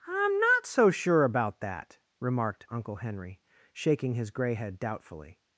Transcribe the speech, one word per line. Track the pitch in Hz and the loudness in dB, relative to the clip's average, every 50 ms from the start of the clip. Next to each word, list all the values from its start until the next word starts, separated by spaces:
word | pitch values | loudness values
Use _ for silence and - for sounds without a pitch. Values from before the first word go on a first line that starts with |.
| - | -8
"I'm | 339 359 392 403 403 392 403 | -4 -2 0 2 2 2 4
not | 453 466 494 494 - | 4 4 4 2 0
so | - - 269 226 196 | -2 2 6 6 6
sure | 170 - - 180 170 160 143 | 4 2 0 4 4 4 4
about | 123 107 123 113 104 - _ | 4 2 0 0 0 -4 _
that," | - 98 92 82 - _ - _ _ _ _ _ | -8 -8 -8 -8 -12 _ -20 _ _ _ _ _
remarked | 123 127 127 123 113 110 104 _ - _ | -4 -2 0 0 -2 -2 -4 _ -14 _
Uncle | 113 117 107 - 104 | -10 -8 -8 -8 -8
Henry, | 101 113 113 107 98 90 90 95 _ _ _ _ _ _ _ | -8 -8 -8 -8 -8 -10 -12 -14 _ _ _ _ _ _ _
shaking | _ - - 160 151 - - 127 120 | _ -2 0 0 0 2 0 -2 -2
his | 120 117 104 | -2 -4 -4
gray | _ - 127 123 | _ -2 -2 -2
head | 117 110 117 101 95 95 | -2 -4 -6 -8 -8 -6
doubtfully. | - 110 107 - _ - 87 78 73 78 - _ _ _ _ | -6 -6 -6 -8 _ -14 -16 -14 -14 -16 -20 _ _ _ _